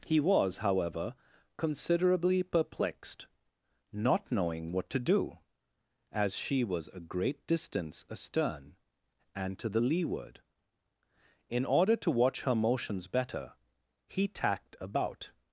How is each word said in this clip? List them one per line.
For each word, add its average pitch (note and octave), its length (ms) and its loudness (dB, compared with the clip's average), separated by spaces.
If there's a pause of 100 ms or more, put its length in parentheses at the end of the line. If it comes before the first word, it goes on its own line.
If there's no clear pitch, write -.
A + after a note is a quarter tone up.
He D#3 140 4
was, C#3 380 4
however, F#2+ 580 0 (420)
considerably F3 840 2
perplexed, - 840 -2 (640)
not B2 400 0
knowing E2 400 0
what F#2 180 -2
to - 100 0
do, B2 380 0 (760)
as G#2 240 0
she C3+ 280 0
was F2+ 260 -2
a F#2+ 100 -12
great F2+ 480 -4
distance - 640 -2
astern G2+ 680 -4 (580)
and F#2+ 240 -4
to A2 100 -4
the A2 120 2
leeward. A#2 600 -2 (1080)
In B2 160 0
order F#3 320 4
to F#3 140 -2
watch B2 320 2
her B2+ 120 2
motions A2 520 0
better, A#2+ 460 -4 (540)
he G3 200 -2
tacked - 540 -2
about. G#2 500 -6 (220)